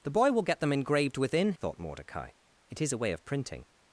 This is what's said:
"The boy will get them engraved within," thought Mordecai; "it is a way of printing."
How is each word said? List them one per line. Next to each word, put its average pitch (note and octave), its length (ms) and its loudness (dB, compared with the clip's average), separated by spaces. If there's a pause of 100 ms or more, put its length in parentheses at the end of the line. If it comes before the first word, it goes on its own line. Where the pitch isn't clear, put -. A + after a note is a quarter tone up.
"The C#3+ 80 -6
boy A#3 200 6
will A#3 100 2
get E3+ 180 -2
them D3 140 2
engraved C#3+ 440 2
within," D#3+ 420 2
thought E2 200 -6
Mordecai; D2 520 -10 (380)
"it - 120 -10
is C#3+ 120 -2
a A#2+ 40 -2
way A2 140 0
of D#2+ 140 -4
printing." B2+ 400 -6 (280)